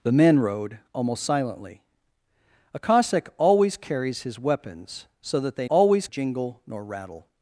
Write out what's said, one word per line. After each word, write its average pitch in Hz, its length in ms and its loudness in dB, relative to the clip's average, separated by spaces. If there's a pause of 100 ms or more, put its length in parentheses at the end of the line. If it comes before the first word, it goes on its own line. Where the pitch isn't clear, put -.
The 120 80 0
men 151 280 6
rode 104 400 -4 (140)
almost 120 300 -4
silently. 110 600 -6 (880)
A 143 60 -10
Cossack 226 580 2
always 202 400 4
carries 131 460 -6
his 117 160 -10
weapons 117 680 -6 (140)
so - 200 -4
that 135 140 -6
they 127 120 -6
always 196 400 4
jingle 127 600 -6
nor 104 200 -12
rattle. 95 420 -14 (140)